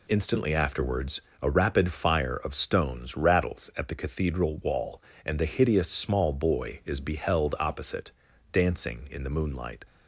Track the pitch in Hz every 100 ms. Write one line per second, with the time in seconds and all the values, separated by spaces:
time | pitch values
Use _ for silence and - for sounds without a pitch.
0 | - 104 - 113 76 78 73 - 64 64
1 | 67 - _ _ 67 78 101 107 90 -
2 | 85 80 64 62 - 69 - 92 71 62
3 | 62 78 80 87 67 - - - 69 78
4 | - - 90 85 80 78 73 67 - -
5 | - - - 78 80 - 123 104 87 -
6 | - 101 82 69 80 67 55 - - 71
7 | 71 78 - 87 76 - 78 - 80 -
8 | - _ _ _ _ 95 90 85 - 57
9 | 67 - 67 76 78 64 60 55 - _